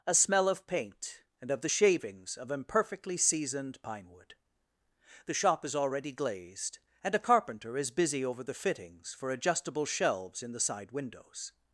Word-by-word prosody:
A 180 Hz, -, +3 dB
smell 195 Hz, +2 st, +7 dB
of 190 Hz, 0 st, -2 dB
paint 175 Hz, -, -5 dB, 0.2 s
and 130 Hz, +2 st, -7 dB
of 140 Hz, -, -1 dB
the 160 Hz, -, -2 dB
shavings 145 Hz, -, +3 dB
of 125 Hz, +1 st, -12 dB
imperfectly 190 Hz, +5 st, -1 dB
seasoned 140 Hz, -5 st, +2 dB
pinewood! 90 Hz, -5 st, -13 dB, 0.9 s
The -, -, -4 dB
shop 155 Hz, -, +3 dB
is 150 Hz, 0 st, -4 dB
already 140 Hz, 0 st, -1 dB
glazed 95 Hz, -9 st, -5 dB, 0.2 s
and 195 Hz, +2 st, -2 dB
a 210 Hz, -, +4 dB
carpenter 125 Hz, -, +2 dB
is 140 Hz, -3 st, -1 dB
busy 145 Hz, -3 st, +1 dB
over 125 Hz, 0 st, -4 dB
the 135 Hz, +1 st, -7 dB
fittings 85 Hz, -, -5 dB
for 130 Hz, -, -7 dB
adjustable 150 Hz, +3 st, 0 dB
shelves 95 Hz, -7 st, -1 dB
in 120 Hz, -1 st, -10 dB
the 120 Hz, -, -10 dB
side 100 Hz, +1 st, 0 dB
windows. 135 Hz, -4 st, -9 dB
140 Hz, 165 wpm, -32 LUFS, 120-170 Hz, 0.9 s, smell